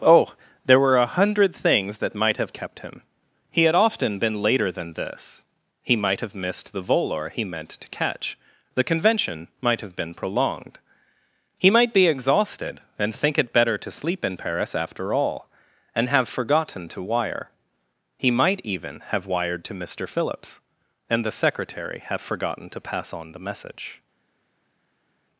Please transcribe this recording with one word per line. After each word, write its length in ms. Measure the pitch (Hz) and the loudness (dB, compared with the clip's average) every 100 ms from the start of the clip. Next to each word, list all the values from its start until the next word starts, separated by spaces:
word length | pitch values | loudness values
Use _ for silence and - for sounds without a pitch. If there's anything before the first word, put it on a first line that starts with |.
Oh! 320 | - 165 110 - - _ | 10 8 6 -6 -20 _
there 140 | - 131 | 6 6
were 180 | 135 127 | 8 4
a 160 | 120 | 4
hundred 420 | - 208 208 196 | 4 2 4 2
things 420 | - 170 120 98 107 | 2 2 2 2 -2
that 180 | 101 | -4
might 220 | 104 110 107 | 0 0 0
have 160 | 110 | -4
kept 260 | - - - | -6 -10 -10
him. 220 | - - _ _ _ _ _ | -14 -14 _ _ _ _ _
He 120 | - | 2
had 120 | 160 | 4
often 440 | 170 220 - 123 101 | 6 2 2 -2 0
been 220 | 110 107 | -2 0
later 300 | 104 127 98 | 2 2 0
than 220 | 90 85 | -2 -8
this: 500 | 80 78 - - - _ _ _ _ | -6 -8 -10 -18 -20 _ _ _ _
he 120 | - | 0
might 260 | 117 101 95 | 2 2 -2
have 120 | 110 | -4
missed 400 | 101 92 - - | -6 -6 -6 -8
the 80 | 98 | -8
volor 500 | 95 151 135 78 78 | 0 0 0 -4 -4
he 120 | - | -6
meant 260 | 101 85 78 | -6 -6 -10
to 180 | - - | -16 -16
catch; 460 | - 151 - - - _ _ _ | -6 -6 -4 -10 -12 _ _ _
the 100 | - | -4
Convention 680 | 127 165 196 226 - 80 85 _ | 0 2 2 2 -4 -6 -12 _
might 200 | 123 113 | -2 0
have 140 | 101 | -4
been 200 | 90 85 | -6 -6
prolonged; 640 | 85 95 107 131 80 - - _ _ _ _ _ _ _ _ | -6 -4 -2 -2 -4 -14 -20 _ _ _ _ _ _ _ _
he 100 | 185 | 4
might 240 | 226 240 | 4 4
be 140 | 202 180 | 4 4
exhausted, 760 | 139 123 160 208 - 80 71 _ - | 2 2 2 2 -4 -8 -8 _ -4
and 180 | 104 | -4
think 220 | - 151 151 | 0 0 0
it 160 | 123 | 2
better 240 | 120 117 107 | 2 2 0
to 140 | 104 | -6
sleep 340 | - 156 190 | -4 -4 -2
in 120 | 101 90 | -4 -4
Paris 360 | 90 85 101 | -4 -2 -2
after 400 | 82 82 - 95 | -2 -4 -6 -2
all, 340 | 127 127 71 - _ _ _ _ | 0 0 -4 -12 _ _ _ _
and 160 | - 123 | -2 2
have 180 | 135 120 | 2 0
forgotten 600 | - 117 151 156 95 85 | -4 0 0 0 -10 -10
to 160 | - | -8
wire. 480 | 92 117 101 - - _ _ _ _ _ _ _ | -2 0 -2 -6 -10 _ _ _ _ _ _ _
He 140 | 131 | 0
might 300 | 120 156 196 | 2 2 0
even 380 | - 92 82 80 - | -6 -6 -8 -12 -4
have 180 | 104 95 | -4 0
wired 360 | 90 87 87 | -2 -2 -4
to 100 | - | -6
Mister 320 | 95 87 - 95 | -8 -8 -6 -4
Phillips, 520 | - 160 - - - _ _ _ _ _ | -2 -2 -4 -12 -20 _ _ _ _ _
and 120 | 117 | 0
the 80 | 110 | 0
secretary 720 | - 156 - 95 - 85 85 | 0 0 0 -8 -8 -8 -10
have 160 | - 98 | -6 -6
forgotten 500 | - 98 87 - 90 | -4 -4 -4 -4 -10
to 100 | - | -12
pass 320 | - 95 - | -6 -6 -6
on 200 | 85 82 | -10 -10
the 60 | 78 | -8
message. 640 | 95 101 - - - - _ _ _ _ _ _ _ _ _ _ _ _ _ | -8 -8 -10 -12 -14 -16 _ _ _ _ _ _ _ _ _ _ _ _ _